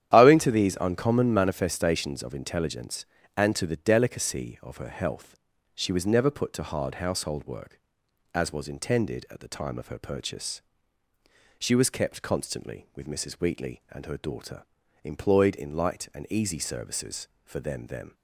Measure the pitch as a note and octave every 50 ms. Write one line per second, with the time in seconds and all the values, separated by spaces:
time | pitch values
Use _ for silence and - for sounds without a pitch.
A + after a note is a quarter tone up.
0 | _ _ - A2+ B2 C#3 D#3 D#3+ - D3 A2+ A2 G2+ F#2+ E2+ - - F#2 F2+ -
1 | - A#2 A#2 A#2+ B2 A#2+ A2 G2+ F#2+ F#2+ - - F#2+ F2 - - F2+ E2+ E2+ -
2 | - D2+ C#2 B1 A#1+ B1 C2+ C#2 C2 - - E2+ E2 D#2 - A#1+ A#1+ - - -
3 | - _ _ _ _ _ _ - G#2 G#2 G#2+ - G2 D#2+ D#2+ - _ A2 G#2+ A2+
4 | B2 A#2+ - - - - - C2+ B1 - - - - B1 B1 - B1+ A#1+ - -
5 | F#2 D#2 A#1 - - - - _ _ _ _ _ _ _ _ - - - F#2 F2+
6 | F2 G2+ A2 A#2+ B2 C#3+ C#3+ - - - - - D2+ - - D2+ C2+ C2+ - -
7 | F2+ F2+ F#2 - - D#2 D2+ C#2+ - C2+ B1 G1+ G1+ - - _ _ _ _ _
8 | _ _ _ _ _ _ - E2+ E2+ D#2+ - D2+ C#2 D2 C#2+ C#2 - - A#2+ A#2+
9 | A2 - A#1+ B1+ - _ - - - - - - D2+ C#2 B1 A#1+ A#1 - A#1 A1+
10 | - - D2 B1 - - - - - - - - _ _ _ _ _ _ _ _
11 | _ _ _ _ _ _ _ _ _ _ _ _ - - B2+ B2 C3 - - -
12 | G#2 - - - - - - D2 - - - - - A#1+ A1 G1+ - _ _ C#2+
13 | C2+ C#2+ D2 C#2 - C#2+ - _ F2 F2 - - C2 B1+ A#1 - _ _ - -
14 | C#2+ D2+ D2 C#2 - D2+ B1+ A1+ - - - - - _ _ _ _ _ _ _
15 | _ E2+ D#2 - - G2+ G2 G2 G2 G2 - - C#2+ C#2+ D2 E2 E2+ F2+ - -
16 | - - _ D2 - - G2 A2 A2 G2 E2+ C#2+ - - C2+ A#1+ A1 G1+ - -
17 | - G1+ - - - _ _ _ _ _ - C#2+ B1+ D2+ C#2 A#1+ A#1 A1+ B1+ A#1
18 | G1+ G1+ _ _